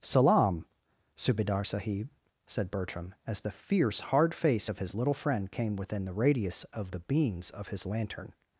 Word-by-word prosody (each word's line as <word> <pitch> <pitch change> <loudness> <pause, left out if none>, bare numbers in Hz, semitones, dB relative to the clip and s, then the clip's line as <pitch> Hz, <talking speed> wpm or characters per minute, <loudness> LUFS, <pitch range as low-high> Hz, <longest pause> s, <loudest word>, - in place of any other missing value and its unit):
"Salaam, 85 -5 +5 0.5
Subedar 105 -4 +1
Sahib," 100 +3 -2 0.4
said 100 -5 -2
Bertram, 95 -2 -6
as 110 -3 -1
the 105 - -4
fierce 120 - +1
hard 160 +5 +3
face 130 -11 +2
of - - -3
his 95 -1 -3
little 125 +7 +1
friend 120 -10 -2
came 110 -3 -2
within 100 0 -5
the 95 - -7
radius 115 -4 +2
of 100 -5 -8
the 90 - -7
beams 105 - +1
of 105 -1 -11
his 100 -1 -2
lantern. 105 +2 -5
105 Hz, 170 wpm, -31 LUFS, 95-120 Hz, 0.5 s, Salaam